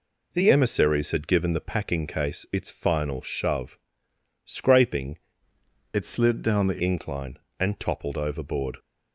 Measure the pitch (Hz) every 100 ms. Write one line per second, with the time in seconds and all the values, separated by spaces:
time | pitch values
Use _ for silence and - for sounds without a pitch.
0 | _ _ _ 175 190 139 135 - 76 73
1 | 71 78 76 87 85 82 - 107 - 85
2 | 78 - 73 - - 95 - - 92 78
3 | 73 67 - - 90 69 64 - _ _
4 | _ _ _ _ - - - 131 127 71
5 | 67 76 _ _ _ _ _ _ _ 107
6 | - - 117 117 117 104 95 90 90 90
7 | - 69 67 62 _ _ 95 101 - 73
8 | 73 71 73 78 73 73 65 - _ _
9 | _